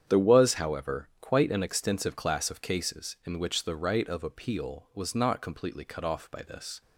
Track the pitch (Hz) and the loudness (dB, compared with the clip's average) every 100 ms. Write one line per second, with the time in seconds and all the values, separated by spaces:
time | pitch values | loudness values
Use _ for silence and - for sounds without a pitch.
0 | _ 101 98 123 127 - 78 69 69 69 | _ 4 10 8 8 2 -2 -4 -4 -8
1 | - _ - 131 - 101 92 - - 98 | -8 _ 0 2 4 0 0 -2 -2 -2
2 | - - - 76 - - - 92 - - | -2 -2 -2 0 -2 -6 -2 -2 -2 -8
3 | - - - 87 85 - - 80 87 110 | -12 -10 -8 -4 -2 -2 -2 -2 0 0
4 | 104 85 78 - - 98 65 71 _ - | 0 -4 -6 -6 -6 -4 -4 -8 _ -8
5 | 90 120 123 - - 80 92 - - - | -4 0 0 0 -6 -6 -8 -8 -10 -4
6 | 82 80 - 67 - - - - _ | -2 -4 -6 -14 -12 -14 -12 -14 _